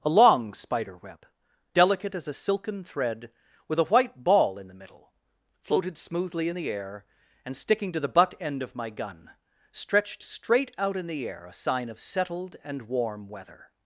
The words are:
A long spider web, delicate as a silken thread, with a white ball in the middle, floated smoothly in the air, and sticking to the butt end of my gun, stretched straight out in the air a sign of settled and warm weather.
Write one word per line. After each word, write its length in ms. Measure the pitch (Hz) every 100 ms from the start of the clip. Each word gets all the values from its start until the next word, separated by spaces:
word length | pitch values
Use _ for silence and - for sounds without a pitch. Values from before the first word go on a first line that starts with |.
A 60 | -
long 460 | 175 240 139 110
spider 420 | - - 120 101 90
web, 300 | - 80 _ _ _ _ _
delicate 400 | 175 185 190 202
as 120 | 185 151
a 60 |
silken 500 | 139 - 196 - 202
thread, 460 | 175 143 123 113 117 _ _ _ _
with 100 | 156
a 60 |
white 400 | 160 226 262 -
ball 340 | 123 196 113 95
in 100 | 95
the 60 |
middle, 380 | 92 95 - _ _ _ _ _ _
floated 340 | - 156 175
smoothly 540 | 165 - 170 180 170 165
in 60 |
the 160 | 180 143
air, 340 | 104 98 101 _ _ _ _
and 120 | - 135
sticking 360 | - 214 190
to 80 | 160
the 140 | 135
butt 200 | 165 180 -
end 240 | 160 139
of 120 | 127 123
my 140 | 117
gun, 420 | 104 104 85 - _ _ _ _
stretched 520 | - - 202 202 -
straight 500 | - - - 240 269 -
out 200 | 196 185
in 100 | 170
the 200 | 156 113
air 200 | 87 87
a 60 |
sign 360 | - - 127 120
of 100 | 110
settled 580 | - 185 180 175 185 175
and 200 | 156 139
warm 440 | 110 127 113 104 101
weather. 440 | 101 92 80 - _